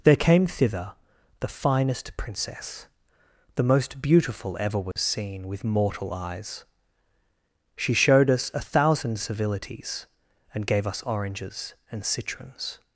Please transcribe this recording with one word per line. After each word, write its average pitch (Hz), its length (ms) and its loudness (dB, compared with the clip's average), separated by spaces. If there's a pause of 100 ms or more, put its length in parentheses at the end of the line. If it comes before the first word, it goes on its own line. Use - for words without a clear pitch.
There 151 120 10
came 170 320 4
thither 101 460 -2 (480)
the 123 60 -4
finest 135 680 -2
princess, - 720 -10 (640)
the 127 100 0
most 131 380 2
beautiful 135 580 2
ever 104 200 0
was 92 200 -6
seen 98 480 -4
with 98 160 -6
mortal 104 480 0
eyes; 90 540 -8 (1080)
she - 180 -2
showed 135 380 6
us 127 240 0
a 147 60 -4
thousand 147 580 0
civilities, 107 880 -6 (480)
and 107 100 -4
gave 104 220 0
us - 160 -6
oranges 98 720 -6 (160)
and 107 120 -8
citrons." - 760 -8 (160)